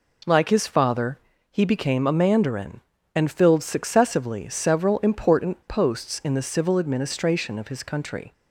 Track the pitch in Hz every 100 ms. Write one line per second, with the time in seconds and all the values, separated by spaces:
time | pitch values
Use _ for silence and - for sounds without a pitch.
0 | _ _ 170 160 160 214 - 160 131 120
1 | 120 139 _ _ _ - 196 214 143 131
2 | 135 156 185 220 156 107 98 - _ _
3 | _ 160 156 - 175 160 - 143 - 226
4 | 240 160 120 107 - - 165 160 190 208
5 | 208 214 - 160 180 - - - 156 117
6 | - - 151 135 127 - 160 185 160 127
7 | 143 - 170 170 - 107 110 131 - 147
8 | 143 - - _ _